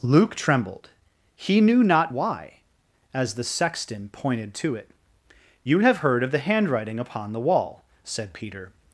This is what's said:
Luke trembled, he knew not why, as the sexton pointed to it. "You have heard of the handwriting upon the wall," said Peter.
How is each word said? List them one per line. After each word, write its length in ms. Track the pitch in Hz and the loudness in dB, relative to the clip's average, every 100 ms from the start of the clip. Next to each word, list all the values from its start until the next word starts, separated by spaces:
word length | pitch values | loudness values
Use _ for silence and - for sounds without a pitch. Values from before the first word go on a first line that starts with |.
Luke 320 | 123 147 156 | 6 6 4
trembled, 540 | - - 135 95 95 - _ _ _ _ | 0 0 0 0 -10 -20 _ _ _ _
he 260 | _ - 202 | _ 0 4
knew 220 | 214 240 | 6 6
not 300 | 214 160 160 | 4 4 2
why, 500 | 123 202 110 76 _ _ _ _ _ _ | -2 -4 -6 -12 _ _ _ _ _ _
as 220 | 131 120 | -4 -4
the 80 | 110 | -4
sexton 640 | 120 - 170 - - 110 101 | -6 -2 -2 -2 -10 -10 -12
pointed 440 | - 139 120 107 | -6 -4 -4 -6
to 200 | - 165 | -6 -6
it. 140 | 110 - _ _ _ _ _ _ _ | -6 -10 _ _ _ _ _ _ _
"You 160 | 123 165 | 0 4
have 180 | 240 196 | 4 4
heard 260 | 151 120 | 2 2
of 80 | 127 | 2
the 60 | 147 | -2
handwriting 640 | 139 214 196 120 110 113 | 0 0 2 0 -4 -8
upon 320 | 123 113 104 | -8 -8 -8
the 80 | 113 | -4
wall," 440 | 131 175 85 - _ _ | 0 0 0 -10 _ _
said 300 | - - 104 | -10 -10 -10
Peter. 400 | - 107 98 92 _ _ | -12 -14 -12 -16 _ _